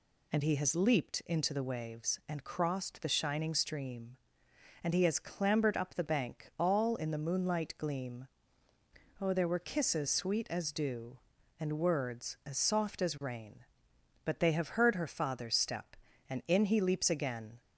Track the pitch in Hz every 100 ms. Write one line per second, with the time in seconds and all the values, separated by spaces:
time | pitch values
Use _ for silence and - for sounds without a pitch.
0 | _ _ _ 156 147 139 143 165 202 185
1 | - - - 165 - 139 131 123 117 113
2 | - - - 147 - - 170 190 - -
3 | 156 - 151 151 160 156 - 151 135 120
4 | 117 127 _ _ _ _ - - 175 175
5 | 175 151 - - 196 220 220 190 185 -
6 | 160 151 127 - - - 175 202 226 233
7 | 156 151 156 185 180 175 165 - 151 139
8 | 127 120 131 _ _ _ _ _ _ -
9 | - - 196 185 175 175 - 302 - 160
10 | 143 - 185 208 - 175 160 - 143 120
11 | 117 123 _ _ _ _ 151 151 175 160
12 | 123 120 - - - 135 - 214 208 -
13 | 175 143 139 120 107 104 - _ _ _
14 | _ _ - 151 170 156 156 - 240 185
15 | 165 - 143 127 113 - - 110 - -
16 | - _ _ 131 - 185 202 220 185 185
17 | - 151 139 117 110 117 _